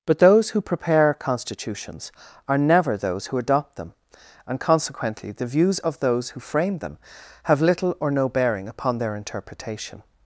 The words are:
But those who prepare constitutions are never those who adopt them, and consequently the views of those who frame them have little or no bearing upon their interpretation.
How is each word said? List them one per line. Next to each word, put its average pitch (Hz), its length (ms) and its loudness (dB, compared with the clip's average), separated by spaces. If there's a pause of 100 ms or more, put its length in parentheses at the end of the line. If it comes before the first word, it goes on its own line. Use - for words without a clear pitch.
But 156 140 2
those 208 300 8
who 208 120 0
prepare 156 520 2
constitutions - 960 -6 (360)
are 139 100 0
never 151 400 4
those 95 300 -2
who 131 100 -4
adopt 139 380 0
them, 85 180 -10 (540)
and 131 120 -6
consequently 135 720 -2
the 123 140 -6
views 165 340 0
of 160 200 -4
those 123 320 0
who - 80 -14
frame 175 400 -2
them 76 180 -10 (460)
have 147 180 2
little 180 380 2
or 147 120 -2
no 139 160 0
bearing 113 400 0
upon 120 300 -4
their 113 180 -2
interpretation. - 880 -10 (220)